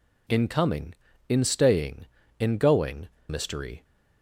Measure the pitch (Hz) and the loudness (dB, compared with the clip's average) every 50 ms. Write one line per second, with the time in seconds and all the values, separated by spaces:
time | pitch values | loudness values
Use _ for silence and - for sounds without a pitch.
0 | _ _ _ _ _ - 117 113 117 110 - 156 170 147 82 73 71 76 - _ | _ _ _ _ _ 0 0 0 0 0 0 0 0 0 -2 -4 -6 -12 -16 _
1 | _ _ _ _ _ _ 123 131 123 - - - 143 131 104 82 73 67 69 - | _ _ _ _ _ _ 0 0 2 0 2 4 4 4 6 4 0 -4 -10 -14
2 | 92 - _ _ _ _ _ _ 113 113 117 104 143 147 151 104 78 65 71 71 | -18 -20 _ _ _ _ _ _ -2 -2 0 2 4 4 4 4 2 -2 -6 -10
3 | 95 - _ _ _ - 76 - - - - 73 65 60 64 - _ _ _ _ | -14 -18 _ _ _ -8 -8 -8 -6 -8 -8 -10 -8 -10 -12 -16 _ _ _ _
4 | _ _ _ _ | _ _ _ _